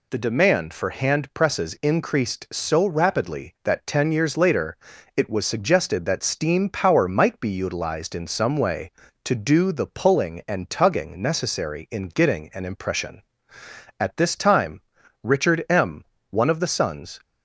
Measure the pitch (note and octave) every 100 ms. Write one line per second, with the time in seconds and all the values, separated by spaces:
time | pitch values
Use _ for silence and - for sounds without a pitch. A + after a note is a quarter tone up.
0 | _ B2 A#2 B2 F#3+ A2+ E2 - F#2+ F#2
1 | C3 D3 C#3 - D#3 - E2 - D3 D#3+
2 | - D3 A#2 - - - - D#3 G3 D3+
3 | F3+ D#3+ G2 D2 D2 _ - F2+ - D3
4 | D3+ D#3 D#3+ D3+ F3+ G#2+ D#2+ - - -
5 | _ - - G#2+ - A2+ G2+ F3 - F#2+
6 | F2 F#2+ - - D#3 F3+ G3 - F#3+ D3+
7 | F#2 G2 F3+ - A2 F#2+ F#2 F2 E2 D#2+
8 | D#2+ F2+ E2+ - A2+ D3+ G#2 D#2+ E2 _
9 | - _ - A#2+ G#2 D#3 F#3+ D3 G2 -
10 | F#3 F3 F2+ E2+ - F#2+ F2+ - F#3 B2
11 | D2 E2 A#2 E3 B2+ - D#2+ D2+ - A2
12 | F#2 - D#3+ F2+ D2+ G2 F#2 F#2+ - F2
13 | - - _ _ _ - - - - _
14 | F#3+ - E3+ - G3+ F3+ E2+ D#2+ _ _
15 | _ _ G#2+ C3+ F3 E3 - F3 G#2+ D2+
16 | - _ _ G2+ B2+ D#3+ F3 - A#2+ D2
17 | D2 - _ _